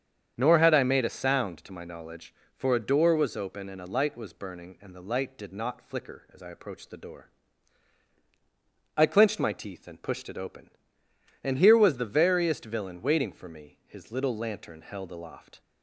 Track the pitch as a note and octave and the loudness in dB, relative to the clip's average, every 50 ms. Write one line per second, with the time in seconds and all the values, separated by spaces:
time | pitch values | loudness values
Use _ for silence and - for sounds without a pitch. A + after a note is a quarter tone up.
0 | _ _ _ _ _ _ _ - B2 D3+ E3+ D#3 E3 E3 D#3 C#3+ B2+ B2+ C3+ C3+ | _ _ _ _ _ _ _ 2 6 6 6 8 8 6 6 6 4 4 2 2
1 | A2+ A#2 - - - C3 C#3 C3+ A#2 F#2+ F2 - _ - F#2+ F2+ F2 E2+ E2+ E2 | 0 -2 -4 -2 0 0 2 2 0 -2 -6 -10 _ -12 -10 -10 -10 -10 -10 -10
2 | D#2+ D#2+ E2 E2+ - - _ _ _ _ _ _ - C3 B2+ A#2 G#2+ A2 C#3 D3 | -10 -10 -12 -14 -14 -18 _ _ _ _ _ _ 0 2 2 0 2 2 2 4
3 | E3 E3+ E3 D#3 D3+ A#2+ - A2+ G2+ F#2 - G2+ G2 G2 G2 F#2+ F2+ F2+ G2+ B2+ | 4 4 4 4 2 0 0 -4 -6 -6 -6 -8 -10 -8 -10 -10 -10 -4 -2 0
4 | D3 D3 - B2+ A2+ F2+ - _ - F#2+ F2+ F2 F2 F2+ F2+ _ G2+ F#2+ F2+ F#2 | 0 -2 -2 -8 -12 -12 -10 _ -10 -10 -10 -10 -12 -14 -16 _ -18 -16 -16 -14
5 | F2+ G2 A#2 C3 C#3 - _ - G#2 F2 F#2 G2+ A2+ B2 - - _ _ - B2+ | -6 -4 -2 -2 -2 -4 _ -12 -12 -10 -8 -6 -6 -6 -8 -10 _ _ -8 -8
6 | - - C#2 - _ _ - - F2+ F2+ F2 _ - G#2 F#2+ - - _ G#2 E2 | -8 -10 -16 -16 _ _ -18 -16 -14 -14 -14 _ -12 -12 -12 -12 -14 _ -14 -14
7 | E2+ F2 D#2+ C#2+ C2 _ _ _ _ _ _ _ _ _ _ _ _ _ _ _ | -12 -14 -14 -16 -18 _ _ _ _ _ _ _ _ _ _ _ _ _ _ _
8 | _ _ _ _ _ _ _ _ _ _ _ _ _ _ _ _ _ _ _ - | _ _ _ _ _ _ _ _ _ _ _ _ _ _ _ _ _ _ _ 2
9 | D#3 D3+ - G3+ A3 G#3 - - C#3+ A2 G2+ - - G#2 F2+ - _ F2+ E2 - | 2 4 8 6 6 6 6 0 -2 -2 -2 -4 -8 -12 -12 -12 _ -18 -16 -8
10 | - - B2 - - - F2+ F#2 F#2+ F2+ - D2 C2 _ _ _ _ _ _ _ | -6 -6 -6 -4 -6 -10 -8 -8 -8 -8 -10 -16 -20 _ _ _ _ _ _ _
11 | _ _ _ _ _ _ _ _ - C3+ C3 C3 E3+ G#3 A3+ A#3 G#3+ F3+ C3+ A#2+ | _ _ _ _ _ _ _ _ -4 -4 2 6 8 8 8 8 6 4 4 0
12 | A#2+ G#2 G2+ D3 E3 F#3 F#3 F3 F3 E3+ D#3 - - A2+ G#2+ A2 G2 F#2+ F2 F2 | -6 0 2 2 4 4 4 2 2 0 -2 -2 -4 -6 -4 -4 -4 -6 -8 -4
13 | F#2+ C3+ D#3+ D#3+ C3 G2 - - G2 F2 D#2+ D#2 D2 D2 _ _ _ _ - G2+ | 0 0 2 2 0 -2 -4 -12 -14 -12 -12 -14 -16 -18 _ _ _ _ -16 -16
14 | F2 - A2 C3 C3 C3+ A#2 G#2+ A2+ A2+ G#2 - - - E2 D#2 D#2 - - G2 | -14 -6 -4 -2 -2 -2 -2 -2 -4 -6 -6 -8 -10 -16 -16 -16 -14 -10 -8 -8
15 | F#2+ E2+ F2 E2+ E2+ D#2+ D2 - - - - - _ _ _ _ | -8 -8 -10 -10 -10 -12 -14 -16 -20 -20 -20 -20 _ _ _ _